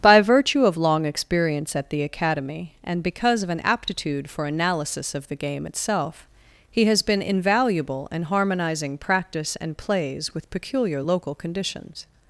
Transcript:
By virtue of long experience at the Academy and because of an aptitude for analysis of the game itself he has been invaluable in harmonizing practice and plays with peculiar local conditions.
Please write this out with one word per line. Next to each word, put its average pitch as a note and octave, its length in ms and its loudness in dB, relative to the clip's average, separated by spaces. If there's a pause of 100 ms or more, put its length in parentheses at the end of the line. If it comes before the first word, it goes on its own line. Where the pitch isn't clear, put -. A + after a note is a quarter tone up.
By G#3 200 10
virtue C4 440 4
of F3 120 4
long D#3+ 280 2
experience D3+ 680 -2
at C#3 140 -4
the D3 120 -2
Academy D#3 720 -4 (100)
and F3 200 -4
because A3 400 0
of F3 60 -4
an E3+ 140 -4
aptitude D3 640 -2
for D3+ 160 -6
analysis D#3 680 -2
of C#3 140 -8
the C#3+ 80 -8
game C#3+ 300 -6
itself D#3+ 600 -4 (460)
he A3+ 140 2
has G#3+ 180 4
been G3+ 200 0
invaluable F#3+ 920 0
in E3+ 120 -4
harmonizing E3 760 0
practice E3+ 640 -2
and D#3+ 160 -6
plays D3+ 580 -2
with - 180 -8
peculiar F#3 500 -2
local D#3+ 340 -2
conditions. - 720 -8 (240)